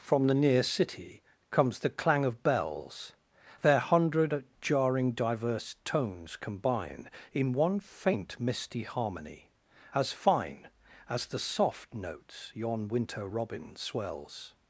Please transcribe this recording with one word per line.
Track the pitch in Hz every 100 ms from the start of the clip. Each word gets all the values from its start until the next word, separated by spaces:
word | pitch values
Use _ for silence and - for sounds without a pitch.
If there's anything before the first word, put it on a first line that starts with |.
From | - 143 135
the |
near | 135 147 127
city | 127 - 170 - 90 - _ _ _
comes | - 131 -
the | 139
clang | - 170 147
of | 135 117
bells: | 156 123 80 76 69 - - _ _ _ - -
Their | 151 139
hundred | - 170 165 160 156 147 - _
jarring | - 139 131 131 127
diverse | 117 117 117 117 113 - -
tones | - 156 117 87 85 -
combine | - 98 127 120 78 69 - - -
In | 143 135
one | 127 165 196
faint | - - 190 120 90 -
misty | 123 117 - 120
harmony, | 107 127 110 85 76 73 _ _ _ _ -
as | 139 135
fine | - 196 160 80 71 - _ _ - -
As | 127 -
the | -
soft | - - 175 - -
notes | 117 90 76 - - -
yon | - 117 113 104
winter | 120 110 - 98
robin | 110 113 104 76 78
swells. | - 127 98 73 76 - - _